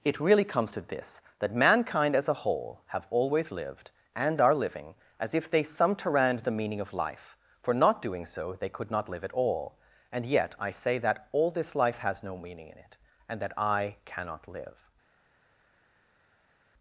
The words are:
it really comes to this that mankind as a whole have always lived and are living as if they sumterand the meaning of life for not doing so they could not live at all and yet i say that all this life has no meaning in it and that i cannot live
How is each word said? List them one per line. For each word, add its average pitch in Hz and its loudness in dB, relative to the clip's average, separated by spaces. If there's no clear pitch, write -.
it 143 0
really 196 6
comes 123 0
to 104 -6
this - -10
that 104 -2
mankind 151 4
as 139 2
a 151 2
whole 64 -4
have - -6
always 139 0
lived 76 -10
and 147 2
are 135 8
living 87 -4
as 113 -4
if 160 0
they 160 4
sumterand 147 2
the 113 -2
meaning 107 -2
of 95 -8
life 78 -6
for 123 0
not 165 4
doing 90 -6
so 87 -8
they 95 -4
could 104 -8
not 107 -2
live 87 -8
at 95 -8
all 101 -2
and 123 -6
yet 120 0
i 101 -4
say 123 -2
that 110 -2
all 160 2
this 165 -6
life 120 2
has 98 -4
no 95 -8
meaning 85 -14
in 82 -20
it - -20
and 110 -8
that 98 -6
i 104 0
cannot 85 -10
live - -14